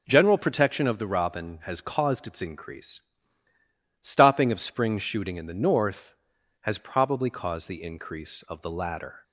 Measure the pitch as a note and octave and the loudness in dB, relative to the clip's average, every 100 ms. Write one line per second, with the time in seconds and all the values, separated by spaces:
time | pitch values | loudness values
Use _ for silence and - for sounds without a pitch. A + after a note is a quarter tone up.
0 | - C#3 G3 G3 D#3+ C3 C#3 - C3+ G#2+ | 6 6 6 2 0 2 2 2 -2 0
1 | G#2 F#2+ F2 F2 E2+ E2 F2+ F2 - - | -2 0 0 -4 -10 -12 -8 -8 -4 -2
2 | D3 C3 A2+ - F2 D#2 - C#2 - - | 0 -2 -6 -10 -10 -10 -14 -14 -16 -18
3 | _ _ _ _ _ _ _ _ _ _ | _ _ _ _ _ _ _ _ _ _
4 | - - C#3 C#3 B2+ G#2+ - - A2+ G#2 | 2 8 8 8 0 0 -4 -2 0 0
5 | - A2 F#2+ F2 D#2+ F2+ E3 C#3+ G#2 F#2+ | -4 -4 -6 -8 -8 -2 0 2 0 -4
6 | - _ _ _ _ _ - G#2 - C3 | -18 _ _ _ _ _ -6 -6 -4 0
7 | C3 C3+ B2+ - F2+ E2 - F2+ E2+ E2 | 0 0 -4 -4 -6 -6 -8 -10 -10 -12
8 | - D#2+ D2+ - - E2 E2+ E2+ E2+ D#2+ | -12 -12 -10 -12 -12 -10 -8 -6 -6 -8
9 | C2+ - _ | -12 -16 _